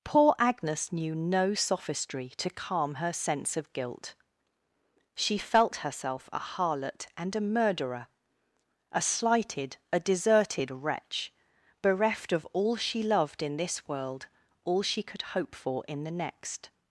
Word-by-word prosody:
Poor 295 0 +7
Agnes 230 -11 +1
knew 160 -2 -3
no 185 +4 +2
sophistry 150 -10 -1
to 180 - -1
calm 150 -6 -2
her 170 +4 -2
sense 155 -2 -1
of 160 -1 -5
guilt: 125 -2 -7 1.0
she 210 - +2
felt 225 +2 +4
herself 130 -2 -5
a - - -2
harlot 155 -7 -3
and 185 +5 -5
a 215 - 0
murderer; 195 - +1 0.8
a - - +1
slighted, 220 - +2 0.2
a 175 - +5
deserted 190 -5 +4
wretch, 135 +4 -3 0.5
bereft 200 +2 +3
of 170 -3 +1
all 205 +7 +1
she 225 0 0
loved 185 -8 +2
in 145 -1 -3
this 175 +2 -3
world, 135 -3 -6 0.4
all 180 +3 +2
she 210 +1 0
could 205 0 -7
hope 185 - -4
for 130 0 -4
in 145 -1 -6
the 160 - -6
next. 170 -2 -6
170 Hz, 140 wpm, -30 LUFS, 145-205 Hz, 1.0 s, Poor